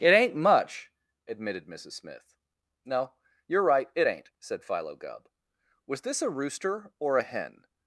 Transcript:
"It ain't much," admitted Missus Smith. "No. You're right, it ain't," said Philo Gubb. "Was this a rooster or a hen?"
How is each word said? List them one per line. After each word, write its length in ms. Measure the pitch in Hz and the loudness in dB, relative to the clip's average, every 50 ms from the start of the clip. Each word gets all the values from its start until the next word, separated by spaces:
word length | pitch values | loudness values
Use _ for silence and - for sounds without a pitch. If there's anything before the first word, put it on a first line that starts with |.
"It 140 | - 170 190 | 6 8 6
ain't 180 | 214 247 240 - | 6 4 2 0
much," 580 | 151 160 202 190 127 85 - - - - _ _ _ _ _ _ _ _ | 2 6 6 6 6 4 0 -10 -16 -18 _ _ _ _ _ _ _ _
admitted 400 | - 113 104 110 104 95 90 76 | -12 -10 -8 -6 -6 -6 -8 -10
Missus 300 | 87 82 78 - 78 - | -12 -16 -16 -16 -16 -18
Smith. 380 | - - 80 67 - _ _ _ _ _ _ _ _ _ _ _ _ _ | -16 -16 -16 -16 -18 _ _ _ _ _ _ _ _ _ _ _ _ _
"No. 300 | 127 131 127 135 135 _ _ _ _ _ _ _ | -4 -4 -4 -4 -4 _ _ _ _ _ _ _
You're 140 | - 165 196 | -2 0 2
right, 260 | 196 165 143 135 123 - _ | 4 4 4 4 2 -2 _
it 140 | 170 165 | 0 2
ain't," 260 | 123 95 73 - - _ _ | 2 0 -2 -12 -20 _ _
said 240 | - - 107 85 - | -8 -8 -8 -8 -4
Philo 320 | - 98 85 80 76 73 | -6 -6 -4 -4 -8 -12
Gubb. 320 | _ - 73 - - _ _ _ _ _ _ _ _ _ _ _ _ _ | _ -12 -14 -14 -14 _ _ _ _ _ _ _ _ _ _ _ _ _
"Was 180 | - 135 135 - | -8 -8 -8 -6
this 180 | 240 277 - | -6 -4 -4
a 80 | 330 240 | -4 -4
rooster 640 | 156 131 139 147 - - - 190 196 214 208 - _ _ | -2 -4 -4 -6 -6 -6 -6 -4 -6 -6 -10 -18 _ _
or 180 | 151 143 135 | -2 0 0
a 80 | 127 117 | 0 0
hen?" 420 | - 120 107 80 58 50 50 50 _ _ _ _ | -2 -6 -8 -8 -8 -12 _ _ _ _ _ _